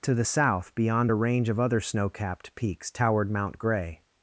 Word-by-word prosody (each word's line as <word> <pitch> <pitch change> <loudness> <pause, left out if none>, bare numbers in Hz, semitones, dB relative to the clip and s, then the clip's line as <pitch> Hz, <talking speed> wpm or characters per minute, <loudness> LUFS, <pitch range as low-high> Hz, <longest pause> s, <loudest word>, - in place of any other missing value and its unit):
To 135 -3 +2
the 120 0 +1
South, 110 - +2
beyond 115 +1 +2
a - - +4
range 120 +2 +1
of 115 0 0
other 120 -2 +2
snow 100 0 -1
capped 95 -3 -8
peaks, - - -5
towered 110 -3 +1
Mount 100 -2 -3
Gray. 95 -8 -2
115 Hz, 200 wpm, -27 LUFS, 100-120 Hz, -, a